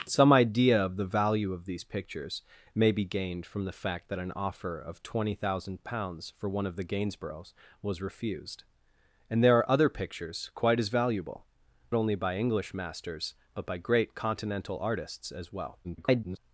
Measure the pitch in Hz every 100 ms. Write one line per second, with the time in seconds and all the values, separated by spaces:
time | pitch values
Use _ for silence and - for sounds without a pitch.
0 | - - 139 135 117 110 127 110 95 92
1 | 95 104 104 107 101 90 92 87 - 104
2 | - 80 69 - _ - _ 110 110 104
3 | 92 98 92 87 85 104 95 - 98 87
4 | _ 95 90 - 98 - 92 80 82 -
5 | - 113 107 95 101 95 98 92 - 117
6 | 95 82 - _ 104 98 98 87 87 98
7 | 104 - 78 78 87 _ - _ 101 85
8 | 95 - 117 80 71 - _ _ _ _
9 | _ _ _ 117 123 120 - 139 151 -
10 | 95 - 82 - - - 117 117 104 120
11 | 123 107 80 - - _ _ _ _ 117
12 | 110 101 92 92 120 107 - 95 87 -
13 | - 78 - _ _ - 95 90 87 120
14 | 110 - 110 110 107 101 - 95 107 104
15 | 80 - - 76 87 95 76 - 90 82
16 | 104 127 90 92 _